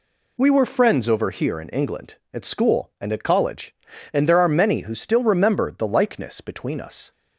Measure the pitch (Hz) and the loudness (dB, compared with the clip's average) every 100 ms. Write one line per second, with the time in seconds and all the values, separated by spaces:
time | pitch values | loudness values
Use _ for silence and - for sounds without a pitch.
0 | _ _ _ - 277 277 254 - 240 156 | _ _ _ 0 4 4 2 2 4 4
1 | 107 110 104 - 139 80 80 131 135 82 | 2 0 0 0 -2 -2 -4 -4 -4 -6
2 | - - _ 120 - - 233 110 - _ | -10 -20 _ -8 -6 0 2 2 -4 _
3 | 107 107 - 190 98 - - _ _ - | -6 -4 0 0 0 -6 -14 _ _ -20
4 | - 147 147 175 175 151 214 123 85 113 | -4 0 4 4 4 2 2 0 -4 -8
5 | - 233 233 180 202 170 82 - 107 113 | 0 0 2 2 2 2 -2 -2 0 0
6 | 214 - 69 - - - 127 147 - - | 0 -4 -10 -10 -10 -10 -8 -8 -10 -14
7 | - _ _ | -16 _ _